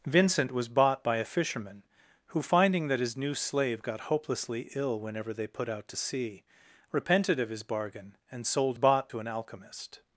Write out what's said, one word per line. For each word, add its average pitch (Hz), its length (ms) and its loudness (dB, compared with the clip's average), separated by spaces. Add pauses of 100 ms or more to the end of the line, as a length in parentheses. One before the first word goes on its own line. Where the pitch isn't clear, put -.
Vincent 160 460 4
was 123 160 -2
bought 135 360 4
by 117 140 2
a 113 80 -2
fisherman 101 580 -4 (440)
who, 156 140 -2
finding 180 460 4
that 131 120 2
his 117 180 -2
new 139 180 -2
slave 127 480 -2
got 110 260 -8
hopelessly 120 640 -2
ill 135 260 -2
whenever 110 320 -6
they 107 160 -4
put 120 220 -6
out 107 180 -6
to - 80 -14
sea, 117 480 -6 (480)
repented 175 480 2
of 117 100 -2
his 110 120 -6
bargain 107 540 -6 (160)
and 120 160 -8
sold 135 320 0
bought 135 360 4
to 117 140 -8
an 110 80 -6
alchemist. 110 720 -10 (160)